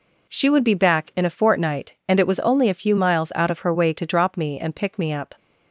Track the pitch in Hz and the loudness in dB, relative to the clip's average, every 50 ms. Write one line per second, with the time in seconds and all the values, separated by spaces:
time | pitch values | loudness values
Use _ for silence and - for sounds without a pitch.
0 | _ _ _ _ _ _ - - - 277 294 294 240 240 208 175 196 180 165 156 | _ _ _ _ _ _ -4 0 2 2 2 4 2 2 2 2 2 2 2 0
1 | - - _ 185 180 175 - - 214 220 - - 170 156 147 139 - - _ _ | -2 -4 _ -2 -2 -2 -2 0 2 2 2 2 0 -4 -4 -6 -8 -12 _ _
2 | _ - 190 190 180 180 190 - - - 254 285 262 214 180 - - 208 208 196 | _ 0 2 2 2 0 0 0 0 0 2 2 2 0 0 -2 0 0 2 2
3 | 185 180 175 160 160 - - - 170 170 175 - - 180 165 170 170 165 156 - | 2 2 0 0 -2 -4 -2 -2 -2 -2 -2 -2 -2 -2 0 2 0 0 0 -2
4 | 170 156 - 170 175 185 - 180 156 147 143 - - 165 156 - 208 190 _ - | -6 -2 0 0 0 0 -2 -4 -4 -4 -4 -6 -6 -8 -6 -6 -6 -6 _ -4
5 | 170 156 151 147 139 _ - _ _ _ _ _ _ _ | -4 -4 -4 -6 -8 _ -16 _ _ _ _ _ _ _